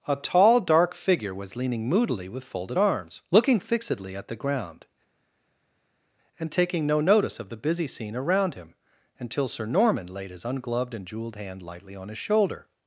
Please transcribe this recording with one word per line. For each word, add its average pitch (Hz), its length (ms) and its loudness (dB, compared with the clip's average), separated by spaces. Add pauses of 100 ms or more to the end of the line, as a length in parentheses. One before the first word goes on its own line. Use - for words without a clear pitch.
A 143 80 2
tall, 208 460 6
dark 170 340 4
figure 110 400 0
was 98 200 -8
leaning 120 320 -2
moodily 143 400 0
with 117 160 -8
folded 98 360 -4
arms, 147 440 0 (100)
looking 233 280 6
fixedly 95 560 -4
at 98 140 -8
the 113 80 -6
ground, 113 480 -4 (1500)
and 165 120 -4
taking 175 360 0
no 151 140 4
notice 175 380 4
of 98 120 -10
the 110 120 -10
busy 165 240 0
scene 110 300 -8
around 180 380 0
him 85 200 -16 (440)
until 127 280 -2
Sir 113 200 -6
Norman 147 400 2
laid 95 240 -8
his 87 140 -14
ungloved 123 500 -2
and 98 120 -8
jeweled 113 280 -6
hand 98 260 -8
lightly 90 340 -12
on 95 140 -10
his 110 80 -10
shoulder. 202 500 0 (200)